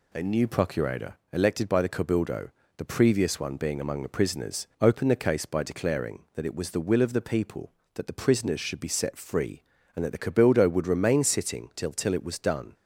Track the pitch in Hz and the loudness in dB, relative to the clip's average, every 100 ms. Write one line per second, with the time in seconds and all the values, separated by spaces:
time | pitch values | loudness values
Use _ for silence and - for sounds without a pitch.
0 | _ 82 92 110 120 - 90 - 69 64 | _ -6 -2 0 2 2 0 0 -2 -2
1 | 53 - _ 82 101 - 104 92 90 - | -8 -14 _ 2 2 2 0 2 2 -2
2 | 85 87 85 57 50 _ _ - 78 - | 0 2 0 -4 -8 _ _ -14 -10 4
3 | 117 98 90 - 71 69 78 71 71 71 | 4 6 0 -2 -8 -4 -4 -4 -6 -6
4 | 67 - 95 71 55 - - _ 110 117 | -6 0 0 0 -8 -10 -12 _ 2 4
5 | 135 123 - 78 - 76 73 - 87 73 | 0 2 0 -2 -2 -4 -4 -4 -4 -2
6 | 58 50 _ - 78 80 87 90 82 117 | -6 -10 _ -8 -6 -6 -4 -4 2 2
7 | 123 120 - 113 104 - - _ _ - | 2 0 -2 -4 -4 -8 -14 _ _ -10
8 | - - - 123 101 78 - 78 85 - | -10 -2 2 2 2 -4 -6 -8 -6 -2
9 | - - - 92 62 50 _ _ _ - | -4 -6 -4 -2 -2 -8 _ _ _ -6
10 | 82 - - 85 120 120 92 87 85 90 | -6 -4 0 6 6 8 4 4 0 2
11 | 104 139 135 - - 58 60 - 85 - | 4 2 2 -2 -4 -10 -12 -8 -6 -4
12 | 107 90 85 - 92 76 55 _ | -2 -2 -4 -4 -2 -2 -8 _